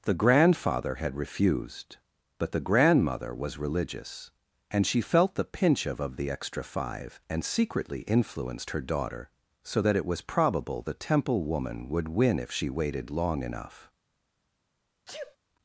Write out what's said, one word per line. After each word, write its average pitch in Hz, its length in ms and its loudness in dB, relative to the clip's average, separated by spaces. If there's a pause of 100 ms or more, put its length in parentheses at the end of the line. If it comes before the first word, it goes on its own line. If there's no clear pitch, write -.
The 92 200 0
grandfather 117 720 4
had 69 200 -4
refused; 71 800 -2 (400)
but - 160 -2
the 82 80 0
grandmother 90 720 4
was 69 240 -6
religious, 73 720 -4 (400)
and 101 160 2
she 120 140 2
felt 175 340 4
the - 160 -2
pinch - 360 2
of 67 120 -4
of 67 160 -4
the 69 160 -4
extra - 320 -6
five, 60 680 -8
and 80 160 -2
secretly - 580 -2
influenced 67 680 0
her 78 100 -2
daughter, 64 480 -4 (360)
so - 180 0
that 101 160 4
it 80 80 0
was 87 160 -2
probable 73 600 0
the 76 100 -4
Temple 135 520 0
woman 64 440 -4
would 80 200 -2
win 95 300 2
if 62 120 -6
she - 180 -2
waited 69 400 -4
long 78 320 0
enough. 60 480 -8 (1800)